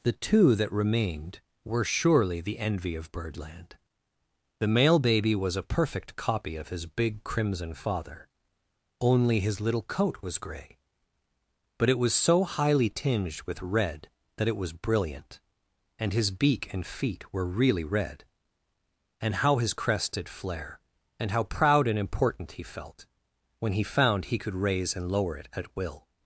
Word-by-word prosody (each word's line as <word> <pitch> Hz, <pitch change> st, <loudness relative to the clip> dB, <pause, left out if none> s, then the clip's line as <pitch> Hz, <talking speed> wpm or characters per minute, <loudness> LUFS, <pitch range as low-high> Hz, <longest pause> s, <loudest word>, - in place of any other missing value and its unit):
The 120 Hz, -, +3 dB
two 185 Hz, -, +5 dB
that 105 Hz, 0 st, -1 dB
remained 105 Hz, -5 st, -1 dB, 0.2 s
were 115 Hz, +1 st, -1 dB
surely 105 Hz, -, +3 dB
the 105 Hz, +6 st, -5 dB
envy 100 Hz, -6 st, -3 dB
of 80 Hz, +1 st, -10 dB
Birdland. 80 Hz, +1 st, -12 dB, 0.8 s
The 105 Hz, -, -1 dB
male 130 Hz, +10 st, +7 dB
baby 110 Hz, -6 st, +3 dB
was 95 Hz, -3 st, -1 dB
a 95 Hz, -2 st, -5 dB
perfect -, -, -2 dB
copy 80 Hz, -, -3 dB
of 75 Hz, -1 st, -10 dB
his 85 Hz, -2 st, -7 dB
big 105 Hz, +6 st, -2 dB
crimson 95 Hz, -7 st, -3 dB
father, -, -, -6 dB, 0.7 s
only 120 Hz, -2 st, +4 dB
his 105 Hz, 0 st, -2 dB
little 115 Hz, +1 st, 0 dB
coat 195 Hz, -, -2 dB
was 90 Hz, -3 st, -3 dB
gray; -, -, -13 dB, 1.0 s
but 115 Hz, -, +2 dB
it 130 Hz, -1 st, +4 dB
was 120 Hz, -2 st, +3 dB
so 170 Hz, +3 st, +6 dB
highly 145 Hz, -, +2 dB
tinged 100 Hz, -, -2 dB
with -, -, -8 dB
red 90 Hz, -5 st, -2 dB, 0.3 s
that 110 Hz, -, 0 dB
it 115 Hz, -2 st, 0 dB
was 85 Hz, -3 st, -7 dB
brilliant, 105 Hz, -10 st, -2 dB, 0.6 s
and 105 Hz, -3 st, -2 dB
his 110 Hz, -3 st, +2 dB
beak 130 Hz, +6 st, +1 dB
and 90 Hz, -3 st, -5 dB
feet -, -, -6 dB
were 95 Hz, -1 st, -3 dB
really 95 Hz, 0 st, +2 dB
red; 80 Hz, -5 st, -3 dB, 0.9 s
and 110 Hz, -2 st, -2 dB
how 145 Hz, +6 st, +4 dB
his 115 Hz, -5 st, 0 dB
crest -, -, 0 dB
did -, -, -5 dB
flare, -, -, -9 dB, 0.4 s
and 115 Hz, -, -3 dB
how 115 Hz, +3 st, +1 dB
proud 145 Hz, +5 st, +4 dB
and 110 Hz, -2 st, +1 dB
important 100 Hz, -, -2 dB
he -, -, -11 dB
felt, -, -, -14 dB, 0.5 s
when 110 Hz, -3 st, -2 dB
he 105 Hz, +2 st, 0 dB
found 105 Hz, -4 st, +3 dB
he 120 Hz, -2 st, -2 dB
could 105 Hz, -3 st, -6 dB
raise 95 Hz, -2 st, 0 dB
and 90 Hz, -1 st, -5 dB
lower 95 Hz, -6 st, -1 dB
it -, -, -15 dB
at -, -, -9 dB
will. -, -, -7 dB
105 Hz, 165 wpm, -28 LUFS, 90-115 Hz, 1.0 s, male